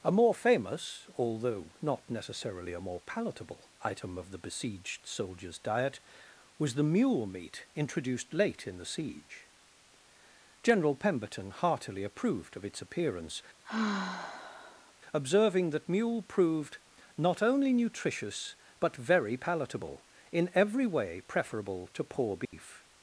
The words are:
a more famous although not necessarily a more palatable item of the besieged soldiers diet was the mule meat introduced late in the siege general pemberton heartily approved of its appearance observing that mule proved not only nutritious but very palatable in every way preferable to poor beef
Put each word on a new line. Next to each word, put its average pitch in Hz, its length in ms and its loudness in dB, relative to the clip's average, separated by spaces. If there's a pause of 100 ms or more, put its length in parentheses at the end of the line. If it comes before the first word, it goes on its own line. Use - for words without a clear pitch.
a 165 80 4
more 220 220 8
famous 147 800 2
although 113 680 -2
not 143 300 -4
necessarily 95 640 -6
a 87 80 -8
more 90 200 -6
palatable - 720 -8 (100)
item 95 360 -6
of 90 140 -10
the 98 80 -10
besieged - 680 -8
soldiers 92 540 -8
diet 123 400 0 (580)
was 147 160 0
the 147 160 4
mule 185 380 4
meat 92 480 -10
introduced 131 580 -2
late 165 320 0
in 90 140 -8
the 90 60 -10
siege - 640 -10 (1120)
general 165 320 6
pemberton 107 560 -2
heartily 120 520 0
approved 107 540 -4
of 95 80 -10
its - 160 -8
appearance 92 600 -4 (1700)
observing 175 600 4
that 151 180 -4
mule 226 320 2
proved 160 560 2 (400)
not 170 240 4
only 269 320 4
nutritious - 840 -2 (240)
but - 160 2
very 127 400 4
palatable 120 680 -4 (260)
in 175 220 2
every 208 320 4
way 107 340 0
preferable 98 680 -4
to - 160 -6
poor 107 340 -2
beef - 480 -12 (180)